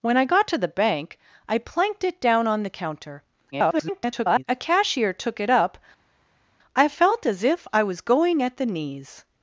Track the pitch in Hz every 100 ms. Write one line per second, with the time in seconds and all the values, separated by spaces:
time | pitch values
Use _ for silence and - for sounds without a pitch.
0 | 233 254 262 359 427 302 180 - 220 156
1 | 160 - _ _ - 226 - - 403 415
2 | 370 - 247 226 226 214 202 - 165 151
3 | 151 143 _ _ _ 269 165 311 160 392
4 | 240 - 196 240 262 262 - 359 415 -
5 | 208 185 240 220 208 247 180 - _ _
6 | _ _ _ _ _ _ _ - 285 -
7 | 359 466 262 185 233 349 - 214 208 180
8 | - 254 311 330 247 247 247 175 147 139
9 | 135 - _ _